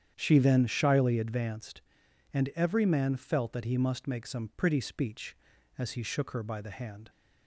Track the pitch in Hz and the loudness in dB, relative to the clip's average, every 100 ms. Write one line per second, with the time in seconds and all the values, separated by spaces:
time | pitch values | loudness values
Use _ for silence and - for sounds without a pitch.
0 | _ - - 147 131 131 120 - 143 139 | _ -10 4 6 8 6 4 2 4 4
1 | 127 120 113 120 117 110 - - _ _ | 4 0 -2 -4 -4 -6 -12 -20 _ _
2 | _ _ _ 139 135 165 170 214 208 151 | _ _ _ -2 0 0 0 2 2 2
3 | 135 131 - 151 117 123 110 123 131 127 | 2 -2 -2 -2 0 -4 -2 0 0 -2
4 | - 123 - 123 113 - 180 147 - - | -6 -8 -6 -8 -8 -2 0 0 -4 -6
5 | 123 113 - - _ _ _ - 127 123 | -6 -6 -16 -18 _ _ _ -8 -6 -6
6 | 110 - 135 123 107 110 104 - 117 101 | -6 -6 -4 -6 -6 -8 -8 -10 -10 -12
7 | 113 _ _ _ | -18 _ _ _